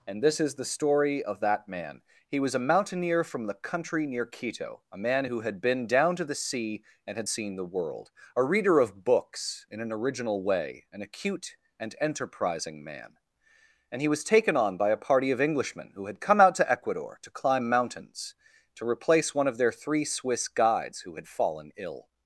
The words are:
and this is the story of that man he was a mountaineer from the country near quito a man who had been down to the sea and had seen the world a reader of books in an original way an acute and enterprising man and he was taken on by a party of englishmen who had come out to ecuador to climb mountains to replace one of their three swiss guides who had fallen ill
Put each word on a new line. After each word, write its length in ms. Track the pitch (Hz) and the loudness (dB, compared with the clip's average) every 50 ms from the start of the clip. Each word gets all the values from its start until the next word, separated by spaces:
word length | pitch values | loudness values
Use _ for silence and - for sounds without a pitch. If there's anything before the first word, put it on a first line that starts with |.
| _ | _
and 160 | - 98 107 120 | -10 -6 2 2
this 160 | 156 156 - | 2 2 2
is 160 | 160 143 - | -2 -2 -2
the 100 | - 123 | -6 -8
story 580 | - - - 156 147 147 147 147 143 143 139 - | -8 -4 -2 0 2 4 4 2 2 0 -2 -4
of 160 | 104 101 95 | -6 -4 -2
that 280 | 110 104 104 104 - | 0 0 0 0 -2
man 340 | - 95 90 82 76 69 - _ _ _ _ _ | -10 -10 -8 -8 -10 -12 -16 _ _ _ _ _
he 120 | _ - 139 | _ -2 0
was 160 | 135 131 127 | 0 0 0
a 40 | 127 | -2
mountaineer 640 | 123 135 160 190 208 - 185 180 175 170 170 170 165 | 0 2 2 2 2 0 -6 -4 -2 0 0 0 0
from 220 | - - 135 113 | -2 -6 -6 -6
the 80 | 101 101 | -6 -6
country 540 | _ - - - 170 165 - - 160 151 | _ -8 -8 -8 -8 -6 -4 -2 -2 -2
near 180 | 143 123 120 117 | -2 -2 -4 -4
quito 560 | 117 - - 127 117 - - - - - - _ _ | -4 -6 -8 -8 -6 -6 -6 -10 -10 -10 -16 _ _
a 60 | - | -10
man 280 | 95 104 120 131 135 135 | -4 -2 0 2 2 0
who 180 | 123 123 113 | 0 -4 -2
had 200 | 110 113 104 90 | -4 -4 -4 0
been 260 | 90 123 127 131 123 | 0 0 2 2 0
down 280 | 104 120 127 151 175 180 | 2 4 4 4 4 2
to 80 | 170 170 | -2 -4
the 100 | 147 143 | -6 -4
sea 480 | - - - - 123 113 107 107 101 _ _ _ _ _ | -6 -4 -4 -4 -4 -4 -4 -6 -8 _ _ _ _ _
and 120 | - 101 | -8 -8
had 120 | 113 110 | -6 -4
seen 280 | - - - 110 104 95 | -4 -4 -4 -4 -6 -6
the 100 | 95 92 | -6 -8
world 460 | 87 92 92 85 76 67 - - - _ - - - _ | -4 -2 -2 -2 -2 -6 -8 -12 -16 _ -20 -20 -4 _
a 80 | 123 127 | 0 2
reader 360 | 135 185 214 190 202 170 147 | 4 2 2 4 6 6 6
of 240 | 123 104 95 95 90 | 4 4 0 -4 2
books 600 | 123 123 95 - _ - - - - - - - _ | 4 4 4 2 _ -12 -10 -10 -10 -10 -12 -16 _
in 80 | 104 107 | -10 -8
an 120 | 113 113 | -6 -6
original 520 | 110 107 113 135 131 117 120 113 104 101 92 | -4 -2 -2 -4 -4 -2 -2 -2 -2 0 2
way 420 | 101 95 87 78 67 64 - _ _ | 2 2 2 0 -4 -8 -14 _ _
an 100 | - 101 | -14 -14
acute 560 | 104 - - - - 202 196 175 - - - _ _ _ _ _ | -14 -14 -14 -6 -4 -4 -4 -4 -10 -16 -18 _ _ _ _ _
and 160 | 113 110 - - | -10 -10 -4 -4
enterprising 840 | 147 156 147 - 131 - - - 107 90 85 80 - - 78 76 73 | -4 -4 -2 -4 -8 -10 -4 -2 0 0 0 -2 -6 -8 -10 -12 -14
man 340 | 78 76 65 57 53 _ _ _ _ _ _ _ _ _ _ _ _ _ _ _ _ | -12 -12 -14 -14 -18 _ _ _ _ _ _ _ _ _ _ _ _ _ _ _ _
and 100 | 120 123 | -6 -2
he 60 | 147 | 0
was 180 | 151 151 147 - | 0 0 0 2
taken 320 | - 220 226 226 208 165 | 4 4 6 6 6 2
on 200 | 135 110 101 92 | 4 2 2 2
by 120 | 87 104 104 | 2 2 2
a 80 | 107 | 2
party 340 | 104 - - 139 131 135 135 | 2 4 4 4 4 4 2
of 80 | 131 113 | 2 2
englishmen 540 | 139 151 160 135 113 - - - 71 - _ | 2 2 2 0 -2 -4 -8 -12 -16 -14 _
who 120 | 98 98 | -10 -8
had 120 | 101 101 - | -8 -8 -6
come 220 | - - 208 208 | 2 4 6 8
out 140 | 190 185 180 | 8 6 6
to 160 | - - - | 2 2 2
ecuador 480 | 123 - - 113 92 85 71 52 - - | 2 0 0 -4 -4 -4 -6 -10 -12 -16
to 100 | - - | -20 -18
climb 380 | _ - - 135 131 131 120 117 | _ -2 0 2 2 2 2 2
mountains 680 | 123 123 123 120 - - - - _ - - - - _ _ _ _ _ _ _ _ | 2 2 2 0 -6 -14 -16 -16 _ -14 -14 -14 -16 _ _ _ _ _ _ _ _
to 140 | - 113 117 | -6 -2 -2
replace 440 | 120 - - - 165 165 151 - - | -2 0 4 4 4 4 4 2 0
one 140 | 143 139 | 0 0
of 100 | 139 117 | 0 2
their 140 | 113 127 113 | 2 2 2
three 320 | 110 - - 143 151 151 151 | 2 0 -4 0 0 0 0
swiss 460 | - - - - 127 123 113 - - | -2 -6 -4 -2 -2 -2 -2 -2 -4
guides 520 | _ - 113 113 110 90 71 60 - - | _ 4 4 4 4 2 -2 -4 -10 -12
who 140 | - 90 80 | -14 -12 -12
had 140 | 85 85 - | -12 -14 -10
fallen 420 | - - 117 87 78 78 76 76 - | -2 0 0 0 0 -4 -12 -14 -12
ill 320 | - 98 85 71 60 - _ _ _ _ | -10 -10 -8 -10 -10 -14 _ _ _ _